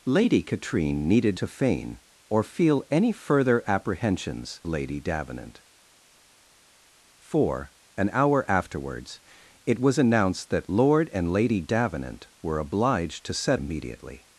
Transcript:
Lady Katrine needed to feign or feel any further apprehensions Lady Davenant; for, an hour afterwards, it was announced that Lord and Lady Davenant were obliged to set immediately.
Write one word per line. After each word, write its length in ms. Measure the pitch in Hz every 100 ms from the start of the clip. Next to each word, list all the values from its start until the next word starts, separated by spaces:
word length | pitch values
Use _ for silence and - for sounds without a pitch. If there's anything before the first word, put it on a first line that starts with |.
Lady 360 | - 147 226 117
Katrine 680 | - 104 - 107 76 71 76
needed 320 | 113 110 92
to 120 | -
feign 500 | - 135 73 58 57 _ _ _
or 140 | 107
feel 400 | 104 - 165 139 -
any 220 | 151 233
further 520 | - - 143 127 120 -
apprehensions 920 | 98 - 92 110 92 - 60 62 - 85
Lady 340 | 78 69 71
Davenant; 640 | 71 78 67 62 57 - _ _ _ _ _ _ _ _ _ _ _ _ _ _ _ _
for, 540 | - 160 98 65 71 _ _ -
an 140 | 101
hour 320 | 117 143 139 -
afterwards, 680 | 95 - 80 67 62 62 - - - - _
it 140 | - 117
was 180 | 135 131
announced 540 | 123 113 95 90 -
that 180 | 87 -
Lord 400 | 98 135 151 165
and 200 | 98 85
Lady 280 | 95 117 104
Davenant 680 | 78 113 120 73 65 58 - _
were 160 | 82 78
obliged 680 | 73 98 123 113 85 -
to 80 | -
set 280 | - -
immediately. 720 | 135 71 76 65 57 65 67 _